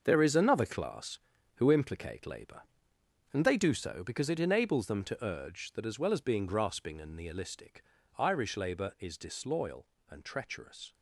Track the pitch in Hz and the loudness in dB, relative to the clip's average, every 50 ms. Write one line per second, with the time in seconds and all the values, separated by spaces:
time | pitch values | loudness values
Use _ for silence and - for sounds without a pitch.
0 | _ - 160 156 156 147 139 160 190 254 285 151 107 - - - 78 60 52 53 | _ 6 6 8 6 6 6 6 6 6 6 4 4 0 0 -4 -4 -6 -8 -10
1 | - - - - _ _ _ _ _ _ _ - 120 139 151 151 135 - - - | -10 -12 -12 -14 _ _ _ _ _ _ _ 4 6 6 6 6 4 0 -6 -8
2 | - - 57 - - - 69 55 - - - - - _ _ _ _ _ _ _ | -8 -10 -10 -10 -10 -10 -10 -10 -12 -16 -18 -20 -20 _ _ _ _ _ _ _
3 | _ _ _ _ _ _ - 139 160 269 277 208 208 165 117 - - - - 73 | _ _ _ _ _ _ 0 4 4 4 4 6 4 2 2 2 -4 -8 -8 -8
4 | 101 123 117 - 143 139 170 160 170 180 196 226 240 208 175 127 104 - 110 101 | -10 -6 -4 -2 -2 -2 0 0 2 2 2 2 2 2 0 0 0 0 -2 -4
5 | 95 - 117 - 120 104 87 71 67 78 90 - - - _ - 104 113 104 120 | -2 -4 -6 -4 -4 -4 -4 -4 -8 -10 -10 -12 -14 -10 _ -6 -6 -6 -4 -2
6 | 156 202 220 151 _ 135 117 104 101 87 95 110 107 98 - - _ 85 76 78 | 0 0 0 0 _ 0 0 0 0 0 0 0 0 0 -2 -6 _ -8 -10 -8
7 | 78 78 82 82 85 85 80 95 90 - - - - - _ - _ _ _ _ | -10 -10 -10 -10 -10 -8 -6 -6 -8 -8 -10 -14 -16 -20 _ -20 _ _ _ _
8 | _ _ _ - 131 180 196 151 113 95 - 104 95 92 87 82 98 95 - _ | _ _ _ 0 0 0 2 0 -2 -2 -2 -2 -2 -2 -2 -2 -4 -6 -6 _
9 | 98 87 76 - - 80 - - - 127 151 165 139 82 67 64 - _ _ _ | -10 -10 -10 -10 -12 -12 -10 -10 -4 -4 -2 -2 -2 -4 -8 -12 -16 _ _ _
10 | _ _ 71 73 - - - 139 - _ - - - - - - - - _ _ | _ _ -18 -14 -14 -8 -8 -8 -8 _ -12 -12 -12 -18 -16 -18 -18 -18 _ _